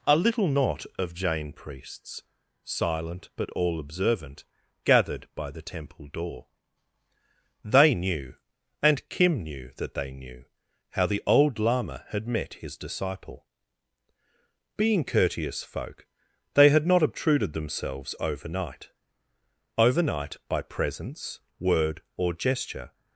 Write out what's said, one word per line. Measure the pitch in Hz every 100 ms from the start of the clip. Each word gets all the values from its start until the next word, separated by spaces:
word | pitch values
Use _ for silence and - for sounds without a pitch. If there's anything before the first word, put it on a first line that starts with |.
| -
A |
little | 156 202 226 185
knot | 139 123 78 - -
of | 90
Jain | 85 90 80 76
priests, | - - 67 - - - - _ _ _ _
silent | - - 90 80 82 87 -
but | - 107
all | - 90 82
observant, | 73 78 101 117 69 69 - _ _ _
gathered | - 123 95 71 -
by | - 71
the | 73
temple | - 85 76 - 73
door. | 85 85 64 - _ _ _ _ _ _ _ _ _ _ _
They | 107 127 156
knew, | 95 92 80 67 - _ _ _ _
and | 151 147 _
Kim | - 180 143
knew | 80 69 64 -
that | 71
they | 73 69
knew, | 67 65 64 - _ _ _ _
how | -
the | 90 107 -
old | 120 147 110
lama | 107 127 92 65 -
had | 104 110
met | 117 71
his | - 73 -
disciple. | 73 - 95 95 - 65 _ _ _ _ _ _ _ _ _ _ _ _ _
Being | - 226 208
courteous | 135 110 90 - 73 -
folk, | - - 62 - _ _ _ _ _
they | - 143
had | 151 160
not | 180
obtruded | 151 - - 147 95
themselves | 76 76 - 71 67 65 -
overnight | 82 71 80 92 78 65 - _ _ _ _ _ _ _ _ -
overnight | 117 135 156 76 71 - _
by | 78
presence, | - - 76 - 80 151 - - _ _
word, | 90 85 78 80 _ -
or | 90
gesture. | 85 127 131 - 69 62 _ _